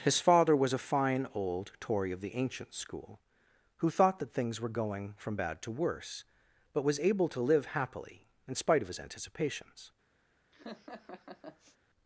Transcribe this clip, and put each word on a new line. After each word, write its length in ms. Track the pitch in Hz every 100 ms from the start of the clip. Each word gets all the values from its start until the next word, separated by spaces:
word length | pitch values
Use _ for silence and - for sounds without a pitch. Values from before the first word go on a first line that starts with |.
His 160 | 147 -
father 360 | - 175 160
was 180 | 143 131
a 60 | 131
fine 480 | - 143 135 131 135
old 380 | 104 95 87 101 -
Tory 320 | - 104 95
of 100 | 92
the 120 | 98
ancient 400 | 113 131 - -
school, 460 | - - 78 65 104 _ _ _ _ _ _
who 140 | 165
thought 260 | - 190 185
that 160 | 131
things 260 | - 117 110
were 100 | 117
going 440 | 113 110 98 101
from 220 | 101 -
bad 260 | 104 87 80
to 80 | -
worse, 520 | 117 165 78 - - - _ _ _ _
but 140 | 151
was 160 | 139 143
able 260 | 175 202 170
to 140 | 131
live 360 | 123 156 127 147
happily 520 | 131 - - - _ _ -
in 80 |
spite 260 | - - 156
of 60 | 92
his 120 | 87
anticipations. 920 | 71 - - - 147 - - - - _ _ _ _ _ _ _ 233 214 - 240 - 277 - - 311 - _ _ _ _